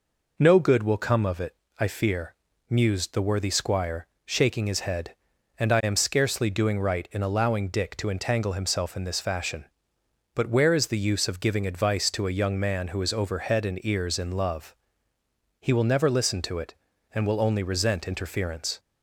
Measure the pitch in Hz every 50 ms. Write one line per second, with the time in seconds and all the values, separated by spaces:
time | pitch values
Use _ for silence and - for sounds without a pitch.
0 | _ _ _ _ _ _ _ _ 147 165 185 190 143 - 131 117 107 107 107 104
1 | - - 120 113 104 95 90 87 90 78 _ _ _ _ _ - 110 98 - -
2 | 117 107 92 87 82 - _ _ _ _ _ _ _ _ 117 120 120 110 101 92
3 | - - - 110 95 101 107 104 95 98 - - - - 101 95 90 85 82 85
4 | - _ _ _ _ - - - 143 120 - 120 107 101 98 - - 101 92 87
5 | 85 - - _ _ _ _ _ _ _ _ - 117 110 117 113 110 104 101 -
6 | - - - 139 139 131 - - 123 107 95 101 110 110 104 101 98 98 90 90
7 | - - - 107 101 95 98 110 113 120 113 104 98 92 - 107 95 - - -
8 | - 107 95 95 - - 120 117 104 104 90 98 95 - - 98 90 - - 95
9 | 92 90 90 - - 104 95 90 - - - 80 76 _ _ _ _ _ _ _
10 | _ _ _ _ _ _ _ 123 117 113 117 127 143 160 170 156 127 - 113 107
11 | 101 104 104 98 - - 92 90 - 113 101 107 98 95 87 87 110 104 104 92
12 | - - - - 101 92 92 95 104 98 98 95 101 101 98 92 90 85 101 98
13 | 92 90 110 110 104 92 95 87 - - 117 110 104 98 92 92 - 107 104 95
14 | 90 87 85 - 90 87 90 95 95 90 82 78 - - _ _ _ _ _ _
15 | _ _ _ _ _ _ _ _ _ _ _ _ - - 131 120 113 113 131 135
16 | 160 143 123 127 117 - - 92 87 - 92 85 80 - - _ _ _ _ _
17 | _ _ - 110 107 104 110 107 110 110 110 104 95 87 95 87 92 113 104 90
18 | - 95 90 - 95 - - 104 92 85 80 82 - - - - _ _ _ _